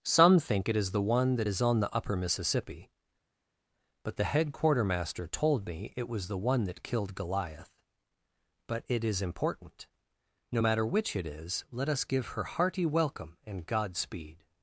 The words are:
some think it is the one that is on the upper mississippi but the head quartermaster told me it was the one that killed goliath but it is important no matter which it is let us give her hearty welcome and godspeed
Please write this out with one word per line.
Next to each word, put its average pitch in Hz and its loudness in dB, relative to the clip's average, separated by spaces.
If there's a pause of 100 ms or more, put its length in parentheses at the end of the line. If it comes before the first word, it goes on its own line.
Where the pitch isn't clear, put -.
some 175 8
think 98 0
it 110 0
is 101 2
the 101 2
one 123 2
that 113 0
is 101 -2
on 120 4
the - 0
upper - -2
mississippi 87 -4 (1120)
but - -6
the 101 0
head 151 0
quartermaster 95 0
told 131 0
me 85 -8
it 123 -4
was 107 -4
the 95 -4
one 120 2
that 90 -4
killed 101 -2
goliath 87 -6 (880)
but 117 -4
it 117 0
is 101 0
important - -4 (640)
no 117 2
matter 110 4
which 202 -2
it 87 -2
is 80 -8
let 131 -4
us 143 -2
give 131 -2
her 101 -4
hearty 180 0
welcome 147 -2
and 95 -6
godspeed 90 -4 (180)